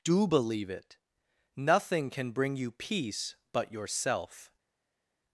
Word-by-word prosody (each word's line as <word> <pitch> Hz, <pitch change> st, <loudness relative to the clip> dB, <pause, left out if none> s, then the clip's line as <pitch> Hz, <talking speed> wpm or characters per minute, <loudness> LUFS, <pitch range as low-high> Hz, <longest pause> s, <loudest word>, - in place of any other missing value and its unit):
Do 185 Hz, +6 st, +5 dB
believe 115 Hz, -, +2 dB
it. 95 Hz, -, -11 dB, 0.6 s
Nothing 155 Hz, 0 st, +3 dB
can 125 Hz, -2 st, -5 dB
bring 135 Hz, +3 st, 0 dB
you 125 Hz, -3 st, -4 dB
peace 130 Hz, -, -3 dB, 0.2 s
but -, -, -1 dB
yourself. -, -, -3 dB
135 Hz, 110 wpm, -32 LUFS, 115-165 Hz, 0.6 s, Do